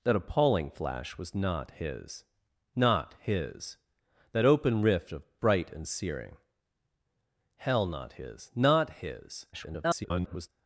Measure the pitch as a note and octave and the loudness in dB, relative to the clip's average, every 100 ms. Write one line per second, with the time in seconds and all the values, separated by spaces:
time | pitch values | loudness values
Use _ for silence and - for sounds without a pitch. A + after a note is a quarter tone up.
0 | B2 G#2 - - D3 G2 C#2 - C#2+ B1+ | 2 2 0 2 4 4 0 -4 -6 -4
1 | - - F2+ G2+ F#2+ E2 C2 - E2 A#1 | -8 -10 -6 -2 -2 -2 -6 -6 -6 -6
2 | G1+ - _ _ _ _ _ B2 B2 G2 | -12 -18 _ _ _ _ _ 0 2 2
3 | - - - G2 C#2 - - - _ _ | -2 -10 -2 -2 -2 -10 -16 -18 _ _
4 | _ _ _ A2+ B2 D3 C3+ A2 G#2+ F2+ | _ _ _ 2 4 6 4 4 4 4
5 | - D2+ - _ A2+ G2 E2 D#2 D#2 - | -2 -12 -14 _ 2 4 0 -8 -8 -4
6 | F#2 C#2 G#1 - _ _ _ _ _ _ | -4 -6 -10 -18 _ _ _ _ _ _
7 | _ _ _ _ _ _ - B2 F#2+ D2+ | _ _ _ _ _ _ 0 2 0 -4
8 | A#1+ - C2 A1 - A#2+ C3+ D#3+ D#3 - | -10 -12 -12 -14 -12 2 4 4 0 -6
9 | E2 A#1+ - - - - - D#2+ - - | -10 -10 -14 -18 -16 -14 -10 -4 -2 -2
10 | - F2 F2+ F2+ - _ | -4 -4 -4 -8 -12 _